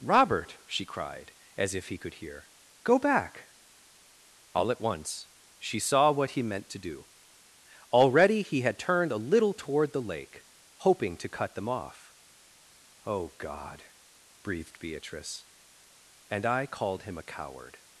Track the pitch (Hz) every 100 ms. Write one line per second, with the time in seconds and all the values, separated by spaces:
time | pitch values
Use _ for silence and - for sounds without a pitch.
0 | 117 220 240 95 78 - - - 98 -
1 | 73 67 65 - - - 98 95 - 90
2 | 87 - 78 73 - - - - - 262
3 | 285 240 107 - - - - - - -
4 | - - - - - 90 101 123 110 82
5 | 78 - - - - - - 107 - 139
6 | 151 143 135 - 117 98 - 104 92 69
7 | - - - - - - - - - 120
8 | 131 135 196 220 190 143 123 - - 180
9 | 170 107 117 220 214 190 - 143 151 139
10 | 110 80 67 - - - - - 190 180
11 | 101 85 - - 101 - 107 123 69 -
12 | - - - - - - - - - -
13 | - 101 82 - 80 73 69 73 - -
14 | - - - - - 85 78 - 85 76
15 | - 78 71 - - - - - - -
16 | - - - 104 117 127 139 - 104 92
17 | 107 82 - - 71 65 64 62 - -